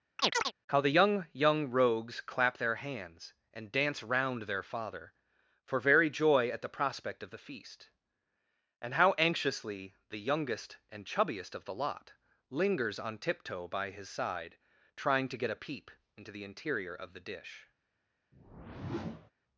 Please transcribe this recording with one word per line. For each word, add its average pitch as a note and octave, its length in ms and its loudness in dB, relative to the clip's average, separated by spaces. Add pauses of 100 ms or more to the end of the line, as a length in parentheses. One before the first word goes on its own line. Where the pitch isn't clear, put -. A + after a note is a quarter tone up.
(680)
How C#3 120 6
the C#3 100 4
young F#3 440 4
young D3+ 400 2
rogues A#2 480 4
clap - 380 0
their A#2 180 0
hands, G#2 580 -10 (180)
and A2 200 -12
dance C#3+ 320 0
round B2+ 400 0
their G2 180 -2
father, F#2+ 500 -8 (540)
for B2+ 140 0
very D3 280 6
joy C#3 420 6
at A2+ 120 -6
the A#2+ 60 -8
prospect - 560 -4
of F#2+ 80 -14
the A2 120 -16
feast: - 460 -16 (920)
and B2 140 -8
how F3+ 240 8
anxiously A#2+ 760 0 (160)
the G#2+ 100 -8
youngest B2 560 -2 (120)
and G#2 160 -12
chubbiest B2 520 -2
of F#2 80 -10
the G2+ 100 -8
lot, B2 400 -6 (340)
lingers C3+ 520 0
on A2 180 -6
tiptoe F#2 480 -4
by G2 240 -2
his F#2+ 180 -12
side, F2+ 480 -4 (380)
trying C3+ 360 2
to A#2+ 80 -6
get A2+ 120 0
a G#2 60 -2
peep - 340 -12 (260)
into G#2+ 140 -16
the G2+ 140 -12
interior G2 500 -6
of F2 180 -10
the F#2 80 -16
dish. F2+ 460 -14 (1900)